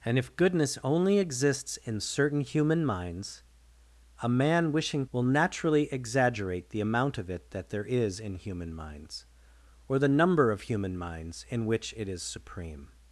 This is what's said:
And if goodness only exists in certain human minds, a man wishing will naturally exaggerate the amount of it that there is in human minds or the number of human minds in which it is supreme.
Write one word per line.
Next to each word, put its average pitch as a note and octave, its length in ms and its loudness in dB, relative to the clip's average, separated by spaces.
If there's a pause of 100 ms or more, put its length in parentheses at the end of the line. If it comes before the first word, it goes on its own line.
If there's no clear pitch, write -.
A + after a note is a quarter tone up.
And A#2 140 2
if B2+ 180 -2
goodness E3+ 480 2
only F3+ 360 4
exists C#3 640 0
in A2 160 -2
certain C#3+ 420 0
human D#3 440 2
minds, F2+ 580 -4 (760)
a A#2+ 80 0
man D#3 420 2
wishing D3+ 400 -2
will B2 100 0
naturally D3+ 720 2
exaggerate A#2 800 0
the G#2+ 100 -4
amount A#2 380 0
of F#2 120 -8
it F2+ 200 -8
that F#2 200 -8
there G#2 140 -4
is A2 360 0
in G2+ 160 -8
human F2 380 -8
minds D2+ 520 -14 (640)
or C3+ 80 2
the C#3 100 4
number D3+ 420 6
of G2+ 120 -2
human F#2+ 360 -4
minds E2 500 -10
in A#2 180 -4
which A2+ 300 -2
it A2 120 -6
is F#2 140 -8
supreme. D#2 680 -12 (220)